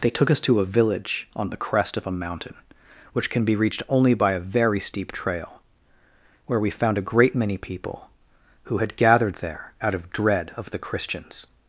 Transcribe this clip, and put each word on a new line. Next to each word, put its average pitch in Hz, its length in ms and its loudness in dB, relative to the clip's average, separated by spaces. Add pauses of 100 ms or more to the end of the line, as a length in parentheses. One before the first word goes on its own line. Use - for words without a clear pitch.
They 120 80 2
took 139 220 2
us 147 100 4
to 117 180 4
a 98 60 2
village 98 680 0
on 104 160 -4
the - 100 -10
crest - 340 0
of - 120 -4
a 98 40 -4
mountain, 87 440 -8 (580)
which - 160 -2
can 117 160 0
be 110 100 4
reached 107 320 0
only 131 280 4
by 104 180 2
a 92 60 -2
very 104 400 0
steep - 320 -6
trail, - 500 -6 (840)
where 120 120 0
we 104 120 0
found 110 260 0
a 95 100 -4
great 120 280 0
many 104 220 -2
people, - 500 -12 (560)
who 107 160 -4
had 110 160 -2
gathered 117 400 4
there - 460 -10
out 107 120 0
of 87 180 -8
dread 101 440 0
of 110 140 -10
the 98 80 -8
Christians. - 720 -8 (200)